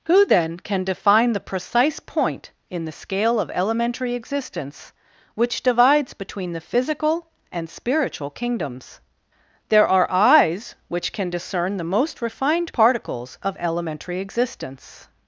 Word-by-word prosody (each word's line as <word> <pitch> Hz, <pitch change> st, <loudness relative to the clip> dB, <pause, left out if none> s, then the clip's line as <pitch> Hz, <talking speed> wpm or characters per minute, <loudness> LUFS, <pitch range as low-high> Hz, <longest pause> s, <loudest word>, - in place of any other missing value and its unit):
Who 380 Hz, +5 st, +6 dB
then 170 Hz, -, +2 dB
can 195 Hz, 0 st, -2 dB
define 210 Hz, +5 st, +3 dB
the 200 Hz, -, -5 dB
precise 240 Hz, -, +1 dB
point, -, -, -3 dB, 0.2 s
in 170 Hz, -2 st, -4 dB
the 160 Hz, -, -6 dB
scale 215 Hz, +8 st, 0 dB
of -, -, -2 dB
elementary 235 Hz, +5 st, -1 dB
existence, 225 Hz, -, -7 dB, 0.4 s
which 240 Hz, +2 st, 0 dB
divides 255 Hz, +3 st, +4 dB
between 190 Hz, -2 st, -7 dB
the 165 Hz, -1 st, -8 dB
physical 310 Hz, +6 st, 0 dB, 0.2 s
and 165 Hz, -2 st, -5 dB
spiritual 245 Hz, -, -2 dB
kingdoms? 215 Hz, -, -5 dB, 0.7 s
There 215 Hz, -1 st, +6 dB
are 185 Hz, -1 st, +3 dB
eyes 210 Hz, -, +5 dB
which 175 Hz, 0 st, -3 dB
can 195 Hz, -4 st, -3 dB
discern 175 Hz, +2 st, -3 dB
the 175 Hz, -, -4 dB
most 210 Hz, -, -1 dB
refined 290 Hz, +9 st, -1 dB
particles 220 Hz, -, +1 dB
of 195 Hz, -1 st, -3 dB
elementary 170 Hz, +1 st, -3 dB
existence. 195 Hz, -, -5 dB
205 Hz, 135 wpm, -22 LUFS, 175-245 Hz, 0.7 s, Who